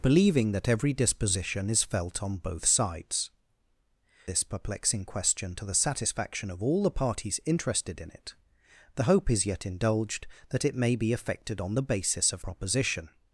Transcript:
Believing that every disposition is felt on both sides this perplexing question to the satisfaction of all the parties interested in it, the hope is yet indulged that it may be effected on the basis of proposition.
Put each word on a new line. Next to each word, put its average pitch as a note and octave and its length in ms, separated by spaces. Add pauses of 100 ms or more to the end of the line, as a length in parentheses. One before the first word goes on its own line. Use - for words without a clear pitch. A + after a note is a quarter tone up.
Believing D3 520
that G2 140
every B2 260
disposition G2+ 760
is A2 140
felt F2+ 400
on G2 140
both E2+ 280
sides - 640 (960)
this F2+ 160
perplexing G2+ 640
question - 480
to G2 100
the G2 100
satisfaction - 760
of F2+ 140
all E3 180
the F#3+ 80
parties A2+ 560
interested C3 540
in E2 100
it, - 240 (640)
the B2 80
hope F#3 280
is G#2 160
yet G2 200
indulged A2 600 (240)
that - 140
it D3 100
may B2 220
be A2 160
effected A2 480
on F#2+ 140
the C3+ 80
basis G2+ 520
of - 100
proposition. F#2+ 720 (240)